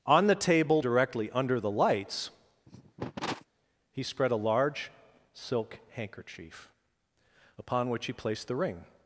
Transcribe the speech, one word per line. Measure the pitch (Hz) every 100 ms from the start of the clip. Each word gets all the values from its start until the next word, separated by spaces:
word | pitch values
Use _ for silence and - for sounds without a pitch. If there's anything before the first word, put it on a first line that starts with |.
On | - 156 208
the |
table, | 196 - 165 156 156
directly | 127 120 131 120 107
under | 123 131 127
the | 101
lights, | 104 208 110 98 - - _ _ _ - - - - - - - - _ _ _ _ _
he | -
spread | 127 - 131
a | 113
large | 110 113 143 147 - - - _ _
silk | - - 120 110 - -
handkerchief, | - 104 - - - 82 - - _ _ _ _ _ _ _ _ -
upon | - 123 123
which | 117
he | -
placed | 117 117 107 -
the |
ring. | 123 175 87 78 _